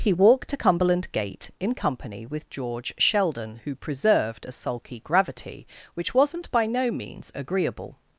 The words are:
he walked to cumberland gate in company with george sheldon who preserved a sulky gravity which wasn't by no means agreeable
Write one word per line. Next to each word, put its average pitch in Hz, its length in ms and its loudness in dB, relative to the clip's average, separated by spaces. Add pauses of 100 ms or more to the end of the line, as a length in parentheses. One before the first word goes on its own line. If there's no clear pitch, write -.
he 202 120 4
walked 208 340 6
to - 100 -2
cumberland 180 540 2
gate - 480 -2
in 233 160 -2
company 117 500 -4
with 147 240 -8
george 120 480 -6
sheldon 127 680 0
who 139 100 -4
preserved 139 720 0
a - 40 -4
sulky 123 500 -2
gravity 170 680 -2 (260)
which - 200 -6
wasn't 294 360 2
by 226 140 2
no 247 260 0
means 110 440 -6
agreeable 135 640 -4 (220)